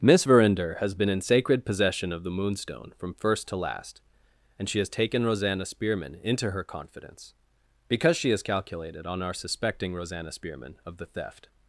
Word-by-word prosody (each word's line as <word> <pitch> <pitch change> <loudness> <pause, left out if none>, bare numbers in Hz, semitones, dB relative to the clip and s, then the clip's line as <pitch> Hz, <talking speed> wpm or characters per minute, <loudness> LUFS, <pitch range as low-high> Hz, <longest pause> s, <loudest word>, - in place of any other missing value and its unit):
Miss 180 - +9
Verinder 100 -10 +6
has 100 -1 -1
been 100 0 +1
in 95 -1 0
sacred 125 +5 +3
possession 95 -4 +1
of 85 +1 -8
the 90 - -5
Moonstone 100 +2 -5
from 90 -1 -9
first 110 0 -1
to 95 - -4
last; 90 - -7 0.6
and 100 +1 -5
she 105 - -1
has 100 - +1
taken 115 +2 0
Rosanna 100 -4 0
Spearman 110 -7 -4
into 115 -2 -1
her 95 -2 -5
confidence, - - -15 0.6
because 160 +8 +4
she 155 -6 +1
has 105 - +2
calculated 85 -6 -5
on 90 +1 -5
our 90 0 -4
suspecting 90 -1 -3
Rosanna 85 -2 -8
Spearman - - -11
of 85 +1 -13
the - - -10
theft. - - -11
100 Hz, 180 wpm, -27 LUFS, 90-110 Hz, 0.6 s, Miss